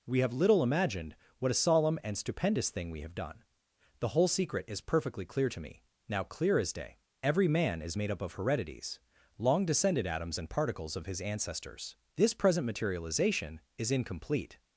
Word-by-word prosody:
We 130 +1 +1
have 130 -2 +2
little 190 - +6
imagined 120 - 0 0.2
what 130 0 0
a - - +4
solemn 160 -1 +5
and 105 -2 -4
stupendous 195 - 0
thing 85 -1 -6
we 80 -2 -9
have 80 +3 -13
done. - - -8 0.6
The - - -1
whole 170 +4 +5
secret 180 -1 0
is 100 -4 -5
perfectly 130 - -1
clear 135 +8 0
to - - -8
me, 75 -3 -14 0.3
now, - - -1
clear - - +1
as - - 0
day. - - -11 0.3
Every 170 +8 +4
man 155 - +1
is 85 +6 -5
made 105 0 -2
up 100 - -4
of - - -6
heredities, - - -3 0.4
long 130 - +3
descended 160 - +3
atoms 85 0 -3
and 80 -3 -8
particles 80 -1 -2
of 80 - -8
his 95 -1 -4
ancestors. 105 +2 -5 0.2
This 220 +6 +5
present 185 - +3
materialization 90 - -1 0.2
is 115 +1 -2
incomplete. 120 - -3
120 Hz, 185 wpm, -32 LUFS, -, 0.6 s, little